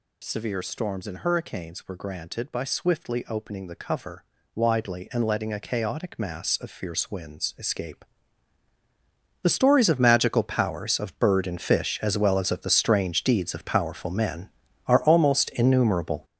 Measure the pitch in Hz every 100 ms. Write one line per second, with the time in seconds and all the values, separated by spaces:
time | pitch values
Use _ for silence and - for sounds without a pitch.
0 | _ _ - 113 110 98 - - 110 98
1 | 101 90 175 170 - 92 82 82 - 92
2 | 98 92 82 - 127 120 131 - 175 175
3 | - 120 - 110 - 101 92 85 - -
4 | 90 85 _ _ _ - 117 113 101 92
5 | 92 123 110 107 110 104 - 120 110 139
6 | 185 - 98 82 - - 117 - 90 82
7 | - 95 78 76 - - - - 82 71
8 | - _ _ _ _ _ _ _ _ _
9 | _ _ _ _ 180 - 262 285 190 127
10 | 120 117 120 120 - - 95 80 101 -
11 | 104 _ 110 95 90 87 - 90 85 -
12 | 107 101 104 95 92 95 98 - - 104
13 | 92 82 - 113 85 - - 104 82 90
14 | 87 95 104 78 95 _ _ _ - 123
15 | - 170 151 135 - - 123 131 117 90
16 | 85 78 -